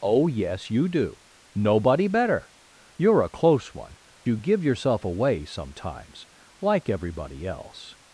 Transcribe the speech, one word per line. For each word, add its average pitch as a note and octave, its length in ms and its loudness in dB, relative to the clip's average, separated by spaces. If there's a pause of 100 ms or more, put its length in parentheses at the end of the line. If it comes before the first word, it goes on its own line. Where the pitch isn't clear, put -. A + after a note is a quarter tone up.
"Oh, A#2+ 260 4
yes, G2 420 -4
you B2+ 180 2
do! D3+ 320 -2 (340)
Nobody A2 540 4
better! G3+ 440 0 (460)
You're F#3 240 4
a F2 80 0
close - 440 2
one, - 240 -14 (300)
you A#2 100 2
give E3 300 0
yourself B2+ 400 0
away F#2+ 400 -2
sometimes, - 840 -12 (340)
like G3 280 0
everybody E2 580 -6
else. - 500 -12 (180)